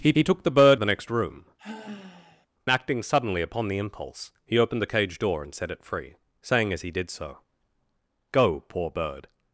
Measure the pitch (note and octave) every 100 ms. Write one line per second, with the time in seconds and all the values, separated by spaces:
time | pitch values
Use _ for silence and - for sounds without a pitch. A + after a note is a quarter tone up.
0 | D3+ D3+ D3+ - - B2+ C#3 C3+ G#2 G2
1 | - A#2 E2+ C2+ _ _ G#3 A3 G#3+ G3+
2 | F#3+ F3+ - _ _ _ - B2+ - B2
3 | - C#3+ A#2 F2+ E2 A2+ G#2+ G2 G2+ -
4 | C2+ - - _ _ A#2 A#2 A#2+ G2+ A2
5 | G2+ F2 G#2+ D#2 D2 - E2+ E2 - F2+
6 | C2+ _ _ _ - B2 G#2+ F2 F2+ F2
7 | F2+ - D2+ - _ _ _ _ _ _
8 | _ _ _ C3+ A2+ D2 _ F2+ E2 E2+
9 | D#2 C2+ - _ _